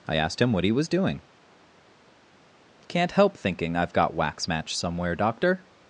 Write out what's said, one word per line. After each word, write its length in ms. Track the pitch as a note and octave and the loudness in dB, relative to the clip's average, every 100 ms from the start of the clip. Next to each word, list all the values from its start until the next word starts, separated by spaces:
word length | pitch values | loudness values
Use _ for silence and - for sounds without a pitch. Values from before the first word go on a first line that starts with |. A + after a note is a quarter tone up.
| - | -2
I 80 | D#2 | -2
asked 240 | D#2 - | -2 0
him 120 | B2 | 2
what 120 | F#2+ | 2
he 80 | F#2 | 2
was 160 | A#2 E3 | 0 0
doing. 340 | F3 E3 C#2+ - - - - - - - - - - _ _ - - - - - | 0 0 -4 -10 -20 -20 -20 -20 -20 -20 -20 -20 -20 _ _ -20 -20 -20 -20 -6
"Can't 240 | F3 F3 | -2 0
help 260 | - G3+ - | 4 4 2
thinking 400 | G2 E2+ E2 E2+ | -4 -2 -2 0
I've 160 | E2+ | 0
got 220 | F#2+ E2 | 2 2
wax 340 | E2 D2+ - - | 2 -4 -4 -4
match 300 | D#2+ - - | -4 -4 -6
somewhere, 400 | F2+ E2+ F2 E2+ | -6 -4 -4 0
Doctor. 500 | G#2 A#2 F3+ F#3 - - | -2 0 -2 -2 -8 -20